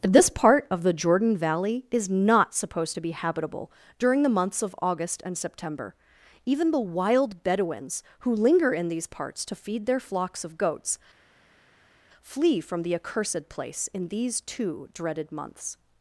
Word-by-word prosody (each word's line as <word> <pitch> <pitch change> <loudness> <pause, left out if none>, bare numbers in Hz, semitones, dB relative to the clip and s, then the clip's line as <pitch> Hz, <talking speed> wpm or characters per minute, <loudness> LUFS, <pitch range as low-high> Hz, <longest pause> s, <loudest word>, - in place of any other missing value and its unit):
This 200 - +9
part 290 - +6
of 185 -2 -1
the 180 0 +4
Jordan 180 +7 +3
Valley 185 +10 -1
is 230 -5 0
not 200 +3 +5
supposed 165 -1 -2
to 175 - -7
be 165 0 -4
habitable 165 -2 -5 0.3
during 255 +4 +4
the 285 - +4
months 195 -1 +1
of 210 - -3
August 175 -2 -2
and 180 -1 -7
September. 155 -1 -7 0.5
Even 305 +6 +2
the 305 - +2
wild 205 +1 +1
Bedouins, 180 -7 -2 0.2
who 245 -1 0
linger 255 +6 +5
in 170 -5 -1
these 165 0 -4
parts - - -7
to 205 - -8
feed 210 +1 -7
their 255 +1 +2
flocks 185 -6 -5
of 160 -1 -12
goats, - - -1 1.2
flee 305 - +2
from 175 +2 -5
the 175 +1 -1
accursed 175 -2 -3
place - - -6
in 180 -3 -6
these 235 +3 -2
two 190 -10 -6
dreaded 160 -2 -6
months. 150 -1 -9
185 Hz, 165 wpm, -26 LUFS, 170-235 Hz, 1.2 s, This